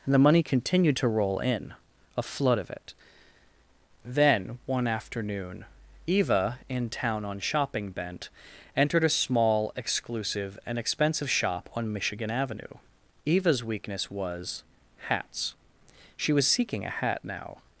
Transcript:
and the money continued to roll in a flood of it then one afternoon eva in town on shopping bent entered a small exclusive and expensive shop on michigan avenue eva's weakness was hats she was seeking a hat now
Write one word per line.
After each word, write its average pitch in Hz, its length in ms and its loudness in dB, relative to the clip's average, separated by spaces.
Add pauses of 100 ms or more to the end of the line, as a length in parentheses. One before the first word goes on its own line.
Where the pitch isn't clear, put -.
and 135 80 2
the 139 60 8
money 151 240 8
continued 151 540 2
to 127 100 0
roll 104 320 2
in 117 340 -2 (440)
a 120 40 0
flood 127 380 2
of 90 100 -6
it - 240 -14 (1080)
then 123 640 2
one 127 220 0
afternoon 101 800 -6 (420)
eva 127 500 2 (120)
in 123 200 -2
town 110 340 -2
on 101 160 -4
shopping 117 520 -2
bent 90 380 -8 (460)
entered 147 280 4
a 160 60 4
small 113 680 2
exclusive 101 880 -4
and 120 140 -2
expensive 151 500 0
shop 90 460 -2
on 113 180 -2
michigan 107 360 -4
avenue 123 500 -4 (460)
eva's 160 380 2
weakness 107 460 -6
was 90 540 -6 (460)
hats - 440 -4 (600)
she - 180 0
was 143 140 4
seeking 120 360 0
a 95 60 -6
hat 110 340 -4
now 87 360 -10 (220)